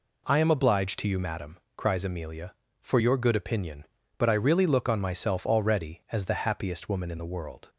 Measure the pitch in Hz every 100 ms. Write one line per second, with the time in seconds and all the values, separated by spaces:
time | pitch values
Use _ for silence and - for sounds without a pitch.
0 | _ _ - 143 160 147 131 101 98 -
1 | 107 95 90 80 76 85 _ - 107 92
2 | 92 87 80 80 90 _ _ _ - 127
3 | 117 131 120 110 - 113 87 73 - _
4 | _ _ 113 107 120 175 180 131 - 107
5 | 95 90 107 92 - 113 104 104 78 85
6 | _ 110 92 101 110 101 95 87 - 95
7 | 87 82 85 90 78 64 -